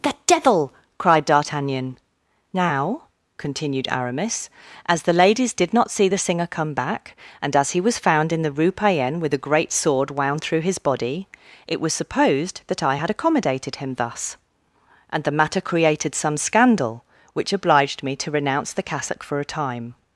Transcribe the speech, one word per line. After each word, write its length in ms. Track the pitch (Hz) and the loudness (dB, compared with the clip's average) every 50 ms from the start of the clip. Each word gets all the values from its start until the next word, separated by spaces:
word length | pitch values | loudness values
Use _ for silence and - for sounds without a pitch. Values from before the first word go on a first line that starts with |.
| - | -2
"The 120 | 294 - _ _ | -2 -4 _ _
devil!" 480 | - 349 339 - 269 214 170 147 131 _ _ _ _ _ | 2 2 4 6 4 4 4 0 -2 _ _ _ _ _
cried 280 | _ - 185 165 156 143 | _ 4 6 6 6 6
D'Artagnan. 720 | - 151 147 147 - 147 143 139 139 135 131 127 131 127 _ _ _ _ _ _ _ _ _ _ _ - | 4 4 4 4 2 -4 -4 -2 -2 -4 -4 -6 -8 -10 _ _ _ _ _ _ _ _ _ _ _ -2
"Now," 500 | 185 180 170 143 135 139 175 247 339 - _ _ _ _ _ _ | -2 0 0 0 0 -2 -2 -4 -6 -10 _ _ _ _ _ _
continued 500 | - - 147 135 - 156 143 135 135 123 - | -10 -8 -8 -6 -4 -4 -4 -4 -4 -4 -2
Aramis, 580 | - 127 123 123 123 143 190 233 - - - - _ - - - - - - | -4 -4 -4 -4 -4 -4 -4 -4 -6 -8 -10 -14 _ -20 -20 -20 -20 -10 -2
"as 160 | - 175 160 - | -2 -2 0 2
the 100 | - 170 | 2 4
ladies 400 | 175 180 196 220 247 254 233 - | 6 6 6 6 2 0 -2 0
did 220 | - 180 170 - | -2 -2 0 2
not 160 | 240 - - | 0 0 0
see 180 | - - 202 185 | 2 2 2 2
the 80 | 196 | 2
singer 300 | 190 - - 175 170 170 | 0 0 -2 -2 -2 -2
come 260 | - - - 156 156 | -4 -4 -4 -4 -2
back, 420 | 143 123 127 151 220 - _ - - _ - - - - | -2 -4 -4 -4 -6 -6 _ -16 -20 _ -20 -20 -12 -6
and 120 | - 143 135 | -6 2 2
as 180 | 143 139 - | 2 2 2
he 100 | - 180 | 0 0
was 160 | 180 233 233 - | 0 0 0 2
found 340 | - 185 165 151 156 160 | 2 2 4 4 2 0
in 80 | 165 165 | 0 -2
the 120 | 160 151 | -2 -2
Rue 200 | 139 147 160 185 | 0 2 0 0
Payenne 480 | 190 - 208 208 185 147 127 127 151 175 | 0 2 0 2 2 2 0 -2 -2 -2
with 140 | 160 147 139 | -2 -2 -2
a 120 | 135 - | -2 0
great 280 | 139 147 156 165 - - | 0 0 0 0 0 -4
sword 360 | - - 165 139 131 139 135 | 0 0 2 2 2 0 0
wound 300 | 143 143 139 139 147 151 | 0 -2 0 0 0 -2
through 220 | - - 170 160 | -2 -2 -2 0
his 160 | 156 190 180 - | 0 -2 -4 0
body, 500 | _ 147 131 120 117 120 139 180 196 _ - _ _ - - - _ - | _ 0 0 0 -2 -4 -4 -6 -8 _ -20 _ _ -20 -20 -20 _ -6
it 140 | 160 - | -4 -2
was 100 | - 160 | -2 -4
supposed 680 | - - - _ - 247 294 240 147 135 160 185 - - _ - | -2 -4 -6 _ 0 2 4 4 4 2 0 -4 -8 -14 _ -8
that 140 | - - | -4 -2
I 140 | 165 139 135 | 0 0 0
had 160 | 147 156 170 | 0 -2 -4
accommodated 680 | 208 - - 330 320 262 - 147 131 131 - 135 - | -4 0 0 2 2 2 2 0 -2 -2 -6 -10 -10
him 180 | - 143 135 131 | -8 -8 -6 -4
thus; 420 | - 120 120 - - - - - _ _ _ _ _ _ _ _ _ _ _ _ _ _ _ | -4 -4 -4 -4 -10 -10 -10 -10 _ _ _ _ _ _ _ _ _ _ _ _ _ _ _
and 160 | - 156 143 | -6 -4 -2
the 140 | 151 143 151 | 0 2 2
matter 240 | 156 156 - - | 0 2 0 -4
created 520 | - - 175 165 165 156 156 - - 151 - | -4 -2 0 2 2 2 2 0 -4 -6 -4
some 220 | - - 156 151 | -2 -4 -2 -2
scandal 680 | 151 - - - 214 247 254 226 180 135 113 113 120 _ _ _ _ _ _ | -2 -4 0 4 4 6 6 4 2 0 -4 -6 -10 _ _ _ _ _ _
which 220 | _ 156 - - 202 | _ -4 -2 -2 -4
obliged 480 | 190 - 175 156 143 139 139 - - | 0 4 4 6 6 4 2 -4 -6
me 140 | - 135 139 | -6 -6 -6
to 140 | - - 160 | -6 -6 -2
renounce 440 | 147 147 143 139 135 147 - - - | -2 0 0 0 -2 -2 -4 -4 -6
the 80 | - | -8
cassock 400 | - - 160 135 - - - - | -6 -4 -6 -6 -6 -8 -8 -10
for 180 | - - 147 143 | -6 -6 -4 -4
a 100 | 143 - | -4 -6
time. 440 | - 156 147 131 123 120 117 120 120 _ _ _ _ | -6 -6 -4 -4 -6 -8 -10 -12 -14 _ _ _ _